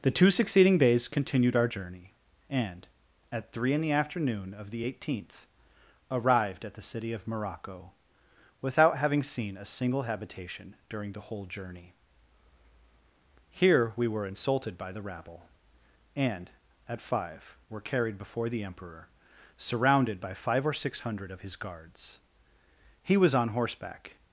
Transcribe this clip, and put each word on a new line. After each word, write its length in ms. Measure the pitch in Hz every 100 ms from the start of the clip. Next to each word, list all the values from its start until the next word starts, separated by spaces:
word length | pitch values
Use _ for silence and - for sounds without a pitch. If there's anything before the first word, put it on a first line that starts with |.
The 80 | 135
two 200 | - 190
succeeding 480 | 190 226 202 185 180
days 280 | 127 120 -
continued 480 | - 135 131 123
our 120 | 120 117
journey, 460 | 104 90 90 90 _ _ _ _
and, 400 | 135 104 90 - _ _ _ _
at 220 | 117 110
three 220 | 117 123
in 80 | 147
the 100 | 160
afternoon 640 | 147 147 180 143 107 95 101
of 120 | 104
the 140 | 117
eighteenth, 640 | 120 135 - 117 85 - _ _ _ _ _ _ _
arrived 540 | 127 120 123 104 90
at 120 | 107
the 60 | -
City 300 | - 117 113
of 160 | 113 113
Morocco, 640 | 110 104 87 - 92 87 _ _ _ _ _ _ _
without 360 | 135 131 160 135
having 260 | 147 147
seen 340 | 131 - 104 101
a 80 |
single 380 | 101 - 123 135
habitation 760 | 117 107 101 - 90 - 95 - _
during 220 | 107 101
the 100 | 101
whole 240 | - 107
journey. 500 | 95 98 92 90 87 _ _ _ _ _ _ _ _ _ _ _ _ _ _ _ _
Here 400 | - 185 151 117 107
we 100 | 120
were 180 | 107
insulted 520 | 98 95 - 135 113 87
by 160 | 92
the 80 | 98
rabble, 480 | 98 87 - 85 - _ _ _ _ _ _
and, 340 | - 135 92 90 _ _ _ -
at 140 | 120
five, 560 | - 117 85 82 - - _
were 120 | 110
carried 360 | - 131 113 98
before 320 | 101 - 117
the 140 | 117
emperor, 460 | 98 90 87 82 - _ _ - - _
surrounded 640 | - 117 127 139 117 95
by 120 | 95
five 320 | 92 - 123
or 80 | 147
six 280 | 139 139 -
hundred 280 | 120 104 95
of 120 | 92
his 160 | 98 -
guards. 640 | 98 85 82 - - - _ _ _ _ _ _ _ _
He 140 | - 196
was 180 | 180
on 140 | 127 117
horseback 680 | 110 117 - 92 85 - - _